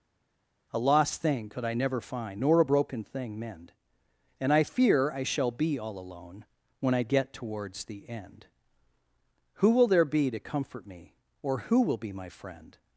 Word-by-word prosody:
A - - -3
lost 145 +4 +3
thing 135 -10 -1
could 120 +3 -8
I 115 - -1
never 130 +1 -1
find, 110 -3 -8
Nor 160 +5 +5
a - - +6
broken 140 -6 0
thing 120 -2 -8
mend; 110 -7 -11 0.7
And 135 +1 0
I 155 +1 +6
fear 150 - +3
I 135 -2 -6
shall 130 -1 0
be 150 +4 -2
all 110 -4 -8
alone 90 +2 -15 0.3
When 130 -1 +1
I 125 -1 +1
get 135 +2 0
towards 105 -6 -8
the 100 -3 -14
end. 115 -5 -13 1.1
Who 205 +3 +5
will 245 0 +5
there 175 -4 +6
be 145 -2 +1
to 110 - -6
comfort 130 -3 -7
me, 90 -3 -18 0.3
Or 135 -1 -2
who 240 +2 +3
will 235 - 0
be 110 -3 -9
my 95 -2 -10
friend? 85 -1 -16
125 Hz, 180 wpm, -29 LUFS, 105-145 Hz, 1.1 s, a